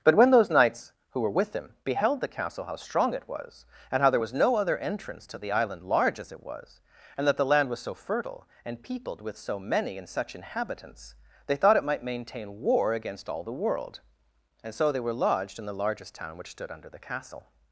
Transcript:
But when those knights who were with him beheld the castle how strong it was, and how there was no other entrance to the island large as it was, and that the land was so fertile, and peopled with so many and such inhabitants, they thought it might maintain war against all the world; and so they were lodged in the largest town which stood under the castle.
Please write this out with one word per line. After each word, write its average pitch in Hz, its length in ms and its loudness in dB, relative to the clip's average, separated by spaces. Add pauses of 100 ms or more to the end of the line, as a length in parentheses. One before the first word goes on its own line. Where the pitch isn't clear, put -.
But 156 120 8
when 240 160 10
those 233 180 8
knights 131 440 4 (180)
who 127 100 -2
were 107 80 2
with 170 240 0
him - 300 -8
beheld 220 380 0
the 147 60 -4
castle 90 380 -6
how 87 100 -6
strong 202 380 -2
it - 140 -8
was, - 380 -10 (260)
and 131 100 0
how 139 80 8
there 127 100 4
was 113 160 -2
no 202 220 4
other 185 220 0
entrance 139 500 -6
to - 100 -12
the 101 140 -8
island 101 320 0
large 135 360 2
as 98 120 -12
it 85 120 -16
was, - 380 -12 (360)
and 143 100 2
that 143 100 4
the 143 80 2
land 143 240 4
was 120 100 -4
so 104 140 -6
fertile, - 540 -6 (160)
and 120 200 -8
peopled 240 400 -8
with 107 160 -8
so 104 200 -4
many 110 400 -2
and 92 100 -12
such - 280 -6
inhabitants, - 800 -10 (320)
they 143 80 2
thought 208 220 6
it 135 60 2
might 147 200 -2
maintain 117 580 -8
war 117 320 2
against 110 340 -6
all 80 160 -6
the 110 80 -8
world; 143 500 -4 (640)
and 110 120 -10
so 151 160 2
they 131 80 -2
were 117 140 -2
lodged 117 440 -2
in 107 80 -10
the 104 80 -6
largest 104 400 -2
town 82 240 -10
which 90 140 -12
stood 82 180 -10
under 76 200 -14
the 76 100 -16
castle. - 480 -12 (240)